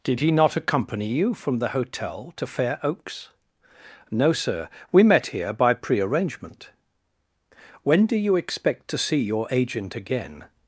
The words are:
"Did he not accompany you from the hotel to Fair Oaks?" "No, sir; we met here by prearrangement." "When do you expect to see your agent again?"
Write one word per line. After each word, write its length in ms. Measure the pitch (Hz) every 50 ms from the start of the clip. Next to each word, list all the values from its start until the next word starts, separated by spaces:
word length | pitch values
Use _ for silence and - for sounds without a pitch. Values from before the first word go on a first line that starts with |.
| _
"Did 160 | - 127 117
he 120 | 143 160
not 240 | 160 156 156 151 -
accompany 500 | 165 - - - 135 113 - - 104 104
you 300 | 107 120 147 185 247 208
from 240 | - - 147 127 117
the 100 | 117 107
hotel 640 | - 135 127 131 - - 110 87 82 92 123 175 -
to 120 | - 135
Fair 320 | - - - 127 120 143 -
Oaks?" 480 | - 147 - - _ - - - - - _ _ _ _ _ _ _ _ _ _ - - - - - _
"No, 240 | 110 110 135 160 160
sir; 340 | - - 127 98 82 80 - - - - _
we 120 | - 180 214
met 240 | 220 190 131 -
here 260 | - - 98 87 98 110
by 220 | - 131 120 123
prearrangement." 960 | - - - 135 101 95 98 127 165 196 156 - - - 80 - _ - - _ _ _ _ _ _ _ _ _ _ _ _ _ _ _ _ _ - - - - - _
"When 240 | 139 151 185 220
do 80 | 208 233
you 200 | 214 208 208 190
expect 520 | 175 - - - - - 156 127 - _
to 100 | - -
see 240 | 127 - - 156 147
your 260 | 120 101 107 110 110 -
agent 460 | 131 127 127 127 - 117 98 92 -
again?" 480 | 113 98 - 131 123 92 71 73 71 - - _ _ _